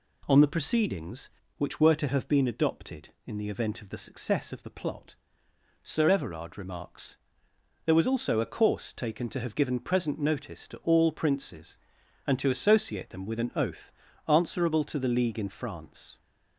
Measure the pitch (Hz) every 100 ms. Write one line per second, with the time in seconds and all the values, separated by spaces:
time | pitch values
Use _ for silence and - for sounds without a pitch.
0 | _ _ - 139 147 165 - 233 202 92
1 | 82 123 - _ _ _ 147 - 156 156
2 | 139 139 - 143 127 - 147 - - 80
3 | - _ - 104 104 104 113 104 101 107
4 | - - - 180 - 127 110 - 170 -
5 | - - _ _ _ _ _ _ - -
6 | 156 190 123 80 85 - 95 90 - -
7 | - - _ _ _ _ _ _ - 160
8 | 180 262 - 110 113 - 214 101 - -
9 | 117 - 120 127 113 - 127 123 - 185
10 | 156 143 147 147 - - - - - 165
11 | 165 156 156 139 - 80 80 - _ _
12 | _ _ - 135 139 127 202 214 - 101
13 | - 92 98 113 120 170 110 80 - _
14 | _ _ - 156 170 - 170 156 147 143
15 | 123 123 120 110 101 - 117 85 78 -
16 | - - _ _ _